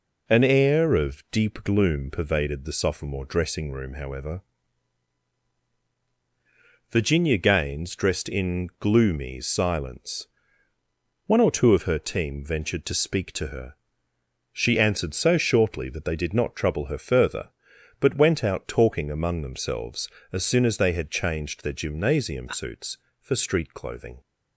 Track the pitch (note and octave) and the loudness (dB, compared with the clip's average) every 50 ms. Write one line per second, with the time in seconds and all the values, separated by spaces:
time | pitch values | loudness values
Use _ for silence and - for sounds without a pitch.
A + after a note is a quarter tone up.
0 | _ _ _ _ _ _ A2 A#2 C3 C3 C3+ C3 C#3 C#3 D3 D#3+ E3 D#3+ B2 D#2+ | _ _ _ _ _ _ 4 6 6 6 6 4 4 4 4 2 2 4 4 2
1 | D2 C#2 C#2 - _ _ - A2 A2 G#2 _ - - - G2+ G#2 G2+ F2 D2+ C#2+ | 2 0 -4 -10 _ _ 0 0 0 0 _ -4 -2 0 4 4 4 4 2 0
2 | C#2 C#2 - - E2 D2 D#2+ D2+ D2 C#2+ D2 C2+ C2+ D#2 D2+ - - E2 D#2 - | -4 -6 -6 -6 -4 -2 0 0 0 -2 -4 -6 -6 -4 -4 0 0 -2 -2 -4
3 | D#2 D2 C#2 C2+ C#2 - - F2 D#2 - - - D#2+ C#2+ C2+ C2+ C2 C2 C2 C#2+ | -8 -8 -8 -8 -8 -2 -2 0 0 0 -4 -6 -6 -6 -6 -8 -8 -10 -10 -10
4 | C#2+ C2+ C2+ C2+ C#2 D2+ E2 F#2+ _ _ _ _ _ _ _ _ _ _ _ _ | -10 -8 -10 -8 -8 -8 -8 -8 _ _ _ _ _ _ _ _ _ _ _ _
5 | _ _ _ _ _ _ _ _ _ _ _ _ _ _ _ _ _ _ _ _ | _ _ _ _ _ _ _ _ _ _ _ _ _ _ _ _ _ _ _ _
6 | _ _ _ _ _ _ _ _ _ _ _ _ _ _ _ _ _ _ - A#2 | _ _ _ _ _ _ _ _ _ _ _ _ _ _ _ _ _ _ 0 0
7 | A2 - D3+ E3+ F3 D#3+ A#2+ F2+ - G#2+ G2+ F2+ D2 C#2+ C#2 D2+ E2+ F2 - - | 2 2 2 2 2 2 0 2 4 4 4 4 2 -2 -6 -8 -8 -10 -6 0
8 | - F#2+ F2 - - - - G2+ F#2 F2+ F2+ F2+ F2+ F2 _ _ - G#2 G#2+ A#2 | 0 0 0 0 -4 -4 -2 -2 -2 -2 -2 -4 -6 -8 _ _ 0 2 4 4
9 | A2+ G2+ E2 C#2+ C2+ B1+ C2 B1+ - - - - F#2 F2+ F2 D#2 C#2 C2 B1 B1 | 4 4 0 -2 -6 -8 -10 -8 -4 -4 -2 0 0 0 0 -2 -4 -6 -10 -12
10 | _ - - - - _ _ _ _ _ _ _ _ _ _ _ _ _ _ _ | _ -10 -10 -10 -12 _ _ _ _ _ _ _ _ _ _ _ _ _ _ _
11 | _ _ _ _ _ - G#3+ A#3 A#3+ E3+ - - - A#2+ G2+ E2 - F#2+ D#2+ D2 | _ _ _ _ _ 0 2 4 4 2 2 4 6 6 6 6 4 -2 -4 -2
12 | _ - - G2+ D#2+ C#2+ C#2 C#2+ C#2+ D2+ E2 D#2 D#2 - - D#2 - - F2 - | _ -4 -4 -4 -4 -4 -6 -8 -6 -4 -4 -4 -4 -4 -6 -6 -6 -4 -2 -2
13 | - - - G2 F2+ - _ - D#2+ C2+ C2+ C2 B1+ C2 - _ _ _ _ _ | -2 0 -2 -4 -4 -4 _ -8 -8 -6 -8 -10 -12 -14 -18 _ _ _ _ _
14 | _ _ _ _ _ _ _ _ _ _ _ - - B2 A#2 G2+ A2 G#2+ G2+ - | _ _ _ _ _ _ _ _ _ _ _ -2 0 2 2 4 4 2 2 0
15 | - E2 - - - D#3+ F3 E3 - - - - - - - - B1+ B1+ B1+ D2+ | -4 -4 -4 0 2 2 2 2 2 2 4 4 4 2 0 -8 -8 -8 -8 -6
16 | - D#2+ E2 D#2+ F2 D#2+ F#2 A#2 A#2+ - _ - - F#2 D#2 D#2+ C#2+ C2+ C#2+ C#2 | -4 -4 -2 -2 -2 0 0 0 0 0 _ -2 -2 0 0 -2 -6 -6 -6 -8
17 | - - B2 B2+ A2 D#2 - - - _ _ _ _ _ _ - - _ _ _ | -2 2 4 4 4 4 0 -6 -10 _ _ _ _ _ _ -20 -20 _ _ _
18 | - C3+ - C3+ D3 D#3+ E3 - - G#2 F#2+ - _ - - - A2+ A2 - - | 2 2 4 6 4 4 4 2 0 -2 -2 -2 _ -2 4 4 4 4 4 0
19 | D2+ D2 D2 D2+ E2 E2+ F2 E2 D2 C2+ B1+ - - - B1+ A1+ A1+ A#1 - - | -4 -4 -2 -2 -2 -2 -2 -2 -6 -8 -8 -8 -4 -4 -4 -4 -6 -8 -8 -8
20 | - - - - - _ - F#2+ - - - B2 B2 A#2 G#2 - G2+ F#2 E2 F2 | -8 -8 -10 -20 -16 _ -2 0 2 4 4 4 4 2 2 2 2 2 2 0
21 | D#2 D2 - - - F2 D#2+ D#2 D2+ C#2+ - - - D2 C#2 - - D#2 D2+ D#2 | -4 -4 -4 -4 -2 -2 -2 -4 -6 -8 -10 -6 -6 -6 -6 -4 -6 -6 -4 -2
22 | F#2+ A#2+ D#3 D3+ A2+ - D2 C2 A#1+ - - - - A#1+ A#1 _ - - - _ | 0 2 2 0 0 -4 -6 -8 -8 -8 -8 -8 -6 -8 -10 _ -10 -10 -10 _
23 | _ _ _ _ _ - B2 - - - - F2 D#2+ _ _ - - A#1+ A#1+ A#1+ | _ _ _ _ _ -2 0 0 0 0 0 -2 -2 _ _ -12 -10 -10 -10 -10
24 | - A#1+ B1 B1+ _ _ _ _ _ _ _ | -12 -16 -16 -18 _ _ _ _ _ _ _